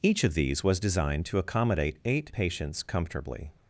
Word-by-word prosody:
Each 205 +2 +5
of - - +4
these 70 -3 +1
was 95 -1 +4
designed 90 -6 0
to 100 - -2
accommodate 95 -7 +1
eight 145 +6 0
patients 85 -7 -2
comfortably. 80 -2 -5
90 Hz, 160 wpm, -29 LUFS, 75-105 Hz, -, Each